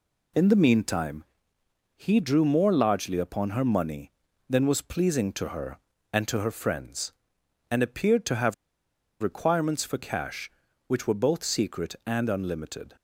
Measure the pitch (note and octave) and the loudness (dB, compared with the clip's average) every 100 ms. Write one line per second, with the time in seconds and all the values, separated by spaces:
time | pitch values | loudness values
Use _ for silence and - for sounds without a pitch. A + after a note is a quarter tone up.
0 | _ _ _ D3+ F#3+ G#3+ C#3+ A2+ G2+ F2+ | _ _ _ 2 6 6 6 6 2 -4
1 | D#2 D2+ - _ _ _ _ _ _ _ | -4 -8 -16 _ _ _ _ _ _ _
2 | - A3 C3+ D3+ D3+ D3+ G3+ E3+ A2 G2 | 0 0 4 2 4 4 4 4 4 2
3 | - F2 F2 G#2 G2+ A2+ C3 G2 D#2+ D2 | 0 -2 -2 -4 -2 0 0 0 0 -6
4 | C#2+ _ _ _ _ B2+ C#3 C#3 - - | -14 _ _ _ _ 0 2 0 -4 -2
5 | F3+ C#3+ G2 - D#2 D#2+ C2 C2 _ _ | 0 0 -2 -4 -8 -6 -10 -12 _ _
6 | _ G#2+ G#2+ A2+ G#2+ - A2+ D#2 A#1+ - | _ -4 -2 -4 -4 -4 -4 -4 -8 -12
7 | - _ _ _ _ _ _ A#2+ B2 - | -12 _ _ _ _ _ _ -2 -2 -2
8 | G3+ A#3 - A#2 A#2+ - _ _ _ _ | 2 2 0 -2 -2 -4 _ _ _ _
9 | _ _ G#2 - D#3+ E3+ D#3 D3+ - B2+ | _ _ -6 -2 0 0 0 -4 -6 -8
10 | - F#2 C2+ - - _ _ _ _ B2+ | -4 -6 -6 -12 -16 _ _ _ _ -2
11 | - G#2 B2+ E3+ - - G2+ - E2+ - | 0 0 0 0 -4 -2 -4 -4 -8 -8
12 | - A#2 A#2 G2 F#2 E2 D2+ - - - | -6 -4 -2 -2 -4 -6 -8 -14 -16 -18